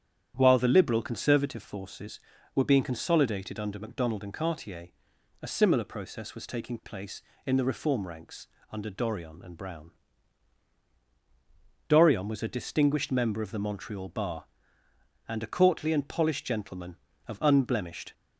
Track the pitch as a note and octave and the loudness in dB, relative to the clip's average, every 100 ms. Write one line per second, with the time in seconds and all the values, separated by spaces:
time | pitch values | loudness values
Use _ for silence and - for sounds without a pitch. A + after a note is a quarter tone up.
0 | _ _ _ B2 C3 B2+ A#2+ E3 C#3+ A2+ | _ _ _ 4 6 6 6 4 4 0
1 | - A2+ - C#3+ C#3 A2+ - G2+ F#2+ - | -2 -2 4 4 2 -6 -10 -10 -10 -12
2 | G#2 - _ _ _ - C3 C#3 C#3 B2+ | -12 -14 _ _ _ 0 6 4 4 -4
3 | - E3+ B2+ G2+ - A2 G#2+ G2 G#2+ - | 2 2 2 0 -6 -6 -6 -6 -10 -2
4 | B2 G#2+ G2+ - E3 D#3+ - F2 E2+ _ | -2 -2 -6 -4 -4 -4 -8 -12 -14 _
5 | _ _ _ _ C3+ - G#3 C3+ G#2 A2 | _ _ _ _ -8 2 4 4 0 -8
6 | F#2+ - G#2+ A2+ - A#2+ - A#2 - G2+ | -8 -10 -10 -12 -8 -8 -6 -10 -8 -10
7 | G2+ - _ _ - C3 B2+ B2+ D#3 B2+ | -10 -12 _ _ -2 0 0 -2 -2 -2
8 | F#2 E2 - - - _ _ G#2+ G#2 G2 | -4 -10 -14 -18 -18 _ _ -8 -8 -4
9 | A#2 G2+ D#2+ D#2+ G2 E2+ F#2+ E2 D#2 _ | -4 -2 -8 -14 -14 -10 -10 -10 -14 _
10 | _ _ _ _ _ _ _ _ _ _ | _ _ _ _ _ _ _ _ _ _
11 | _ _ _ _ _ - - _ _ D3+ | _ _ _ _ _ -20 -20 _ _ 6
12 | E3+ G#2 G2+ G#2+ A2 B2 - - D3 C#3+ | 8 4 -2 -4 -4 -6 -4 2 2 2
13 | - B2+ A#2 G#2+ G#2 G#2+ G#2 G2+ - G2+ | 0 0 0 -2 -4 -4 -4 -6 -8 -8
14 | F#2 A2+ G2 D#2+ - _ _ _ _ _ | -6 -4 -4 -6 -12 _ _ _ _ _
15 | _ _ - A2+ G#2+ - F#3 - D3+ D#3 | _ _ -8 -8 -6 4 4 4 0 0
16 | C#3+ - D#3+ C#3 - A2 - F#2 F2 F2 | -2 0 0 0 -4 -4 -4 -10 -10 -12
17 | _ _ - G2+ D3+ C#3+ B2 A#2+ F2 - | _ _ -14 0 4 4 4 -2 -2 -10
18 | - _ _ | -14 _ _